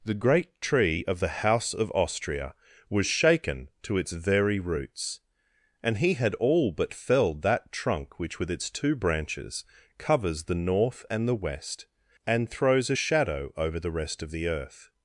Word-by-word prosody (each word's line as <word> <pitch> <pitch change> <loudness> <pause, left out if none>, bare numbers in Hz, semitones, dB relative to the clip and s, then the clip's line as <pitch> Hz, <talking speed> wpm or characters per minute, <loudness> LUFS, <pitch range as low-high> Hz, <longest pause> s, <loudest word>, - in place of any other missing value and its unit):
"The 110 - -2
great 165 - +3
tree 80 +1 +3
of 95 -2 -1
the - - +1
house 110 +2 +1
of 110 - -2
Austria 70 -2 -2 0.3
was 100 -1 +1
shaken 160 - +3
to 100 - -1
its 90 - -2
very 100 +4 +2
roots, 85 -7 -5 0.6
and 115 -2 0
he 180 - +4
had 115 - 0
all 160 -7 +4
but 80 - -3
felled 75 -1 +2
that - - +1
trunk 70 - -3
which - - -6
with - - -4
its - - -3
two 145 +1 0
branches 80 - -3 0.3
covers 85 - +1
the 90 - -2
North 95 +8 0
and 115 +2 -1
the 125 - +3
West, 105 -7 -6 0.4
and 115 +1 +2
throws 130 -1 +3
a 135 - +3
shadow 130 - +1
over 80 +1 -2
the 85 - -4
rest 80 -1 -5
of 80 - -8
the 80 +1 -3
earth." 80 - -6
100 Hz, 170 wpm, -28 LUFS, 80-125 Hz, 0.6 s, he